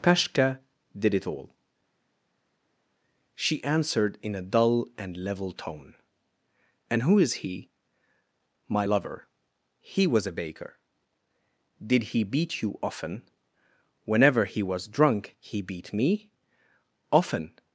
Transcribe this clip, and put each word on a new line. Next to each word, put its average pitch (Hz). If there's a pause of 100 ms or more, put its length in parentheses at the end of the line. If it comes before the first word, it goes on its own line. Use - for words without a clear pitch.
"Pashka 135 (380)
did 101
it 95
all," 73 (1800)
she -
answered 139
in 104
a 92
dull 117
and 95
level 95
tone. 78 (920)
"And 117
who 180
is 147
he?" 95 (960)
"My 104
lover... 92 (500)
He -
was 110
a 90
baker." 82 (1040)
"Did 113
he 113
beat 135
you 104
often?" 95 (760)
"Whenever 117
he 101
was 92
drunk 113
he 104
beat 90
me... 151 (840)
Often!" 92 (200)